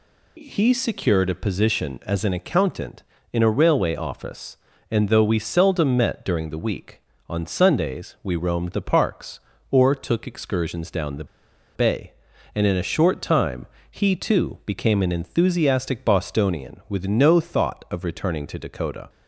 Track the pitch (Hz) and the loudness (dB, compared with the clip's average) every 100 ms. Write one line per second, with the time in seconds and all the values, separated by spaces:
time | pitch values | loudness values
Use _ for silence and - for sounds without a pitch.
0 | _ _ _ - - - 226 247 - - | _ _ _ -20 -8 0 2 2 -2 -2
1 | 127 98 92 90 104 92 110 - 76 65 | 2 4 2 0 -2 0 0 0 -4 -6
2 | - 98 104 90 - 175 196 - 62 - | -4 -2 0 -2 -2 0 0 -2 -10 -12
3 | _ _ _ 117 113 110 165 139 87 78 | _ _ _ 0 2 4 2 2 0 -2
4 | 78 64 - - - - _ _ _ 110 | -6 -8 -12 -12 -18 -20 _ _ _ 0
5 | 104 110 107 113 - 175 196 180 147 123 | 4 4 4 0 0 2 2 4 2 2
6 | 101 - - 85 80 78 107 90 - - | 0 -2 -2 -2 -2 -4 -4 -6 -10 -20
7 | _ _ - 85 82 - 185 123 76 71 | _ _ -8 -6 -6 2 2 4 -2 -6
8 | 90 - 98 85 87 87 90 101 - 165 | -12 -10 -4 0 0 0 -2 -4 0 0
9 | 107 - - - _ _ _ 135 127 135 | 0 -6 -18 -18 _ _ _ 4 4 2
10 | - 117 - - - 92 82 87 80 85 | -2 -4 -4 -14 -4 -2 -2 -4 -6 -4
11 | 73 71 76 _ _ _ _ - 120 78 | -4 -6 -10 _ _ _ _ -2 0 0
12 | - _ _ _ - 107 104 92 90 - | -8 _ _ _ -8 0 2 2 -2 2
13 | 170 - - 120 82 62 - _ _ - | 2 0 -2 0 0 -4 -12 _ _ -2
14 | 202 185 - 208 80 - - 98 113 104 | -2 0 0 0 0 -6 -8 -2 0 2
15 | 92 87 82 - 185 175 147 131 - 123 | 2 -2 -2 0 2 2 2 0 -2 -4
16 | - 98 - - 98 82 64 - - 98 | 2 0 2 0 0 0 -8 -16 -6 -4
17 | 95 107 147 170 - 127 73 - - 90 | 0 4 4 4 2 -2 -2 -4 -10 -6
18 | 90 - 95 80 71 85 73 - 80 50 | -6 -4 -4 -4 -6 -8 -10 -6 -6 -6
19 | 50 _ | -14 _